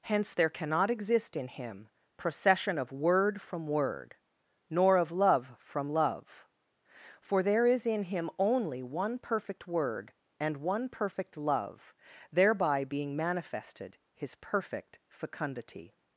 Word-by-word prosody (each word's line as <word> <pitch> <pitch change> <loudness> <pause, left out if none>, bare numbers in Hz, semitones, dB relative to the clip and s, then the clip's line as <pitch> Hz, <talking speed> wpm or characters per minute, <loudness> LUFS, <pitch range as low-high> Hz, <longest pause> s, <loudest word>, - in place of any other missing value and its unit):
Hence 210 -2 -1
there 160 - +4
cannot 160 +5 0
exist 230 0 0
in 125 - -4
Him 110 -5 -11 0.3
procession 190 +3 +3
of 130 -1 -4
Word 185 +8 +3
from 165 -5 -8
Word, 150 -2 -2 0.5
nor 185 +3 +6
of 170 -2 +1
Love 135 -10 +3
from 145 -1 -6
Love: 155 0 -1 0.7
for 195 -1 +2
there 210 +5 +4
is 245 -1 +4
in 215 -3 0
Him 175 -3 -4
only 200 - +1
one 190 - -3
perfect 215 -6 -5
Word, 170 -4 -2 0.3
and 155 -1 -2
one 200 - -2
perfect 190 -7 -5
Love; 150 -2 -3 0.4
thereby 180 -7 +4
being 140 +1 -5
manifested 170 +1 -5 0.2
His - - -8
perfect - - -5
fecundity. 135 -5 -8
175 Hz, 130 wpm, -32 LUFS, 145-205 Hz, 0.7 s, nor